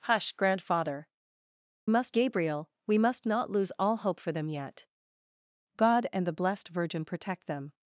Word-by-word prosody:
"Hush, 230 Hz, -5 st, +3 dB
grandfather," 170 Hz, -6 st, 0 dB, 0.8 s
must 235 Hz, +2 st, +2 dB
Gabriel, 165 Hz, -, +1 dB, 0.2 s
"we 215 Hz, 0 st, +4 dB
must 245 Hz, +3 st, +3 dB
not 225 Hz, +1 st, +1 dB
lose 195 Hz, -2 st, +1 dB
all 215 Hz, +4 st, +3 dB
hope 190 Hz, -5 st, -2 dB
for 165 Hz, -, -3 dB
them 155 Hz, -1 st, -4 dB
yet. 140 Hz, -3 st, -8 dB, 0.9 s
God 235 Hz, +3 st, +5 dB
and 185 Hz, -2 st, -1 dB
the -, -, +1 dB
Blessed 185 Hz, +4 st, -1 dB
Virgin 170 Hz, -2 st, -3 dB
protect 180 Hz, +1 st, -7 dB
them!" 145 Hz, -2 st, -6 dB
185 Hz, 150 wpm, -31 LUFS, 165-220 Hz, 0.9 s, God